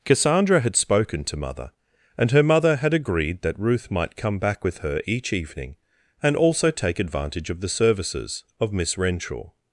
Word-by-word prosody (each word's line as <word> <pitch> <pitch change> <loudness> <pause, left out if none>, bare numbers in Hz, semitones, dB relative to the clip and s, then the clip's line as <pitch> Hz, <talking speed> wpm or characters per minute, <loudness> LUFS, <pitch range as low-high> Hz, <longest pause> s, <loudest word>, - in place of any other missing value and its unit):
Cassandra 175 +6 +5
had 120 -2 -2
spoken 100 -7 +2
to 75 - -4
mother, 65 -3 -9 0.5
and 115 +1 +2
her 145 +1 +7
mother 160 0 +4
had 155 +3 0
agreed 90 - -1
that 80 +5 -3
Ruth 115 +2 -1
might 85 -3 -3
come 105 -3 -4
back 100 0 -2
with 95 -1 -3
her - - -4
each 115 +2 -3
evening 70 -8 -6 0.4
and 145 -1 +3
also 165 0 +4
take 85 - -3
advantage 80 -3 -5
of 90 0 -7
the 95 - -5
services 110 -3 0
of 110 -2 -2
Miss 85 -3 -1
Renshaw. 90 -2 -4
100 Hz, 180 wpm, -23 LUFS, 85-145 Hz, 0.5 s, her